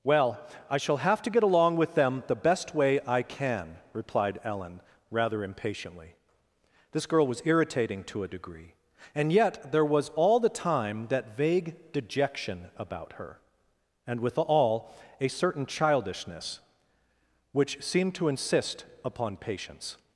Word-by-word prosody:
"Well, 135 -3 +4 0.3
I 140 - +1
shall 145 +1 +1
have 200 +9 +2
to - - -2
get 235 0 +4
along 170 -4 +6
with 165 0 +2
them 130 -5 +2
the - - 0
best 170 +1 +1
way 140 -2 +4
I 125 0 +2
can," 110 -11 -5 0.2
replied 105 -2 -2
Ellen, 95 -5 -7 0.3
rather 115 -2 0
impatiently. 90 -4 -9 0.8
This 155 0 -2
girl 160 -3 +4
was 120 -2 -5
irritating 155 - +2
to 105 +2 -6
a - - -5
degree, 85 -3 -14 0.4
and 150 +1 +1
yet 205 0 +3
there 155 0 +5
was 150 -1 +2
all 175 +10 +5
the 230 -2 +4
time 125 - -2
that 125 -5 -3
vague 165 +1 0
dejection 140 - -3
about - - -10
her, - - -14 0.7
and 120 -1 -4
withal 125 -3 +2 0.3
a 135 - +1
certain 135 +1 -1
childishness, 145 - -1 0.9
which 140 0 0
seemed 180 +5 +1
to 175 -3 -1
insist 135 -4 0 0.2
upon - - -5
patience. - - -8
140 Hz, 145 wpm, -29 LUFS, 110-160 Hz, 0.9 s, along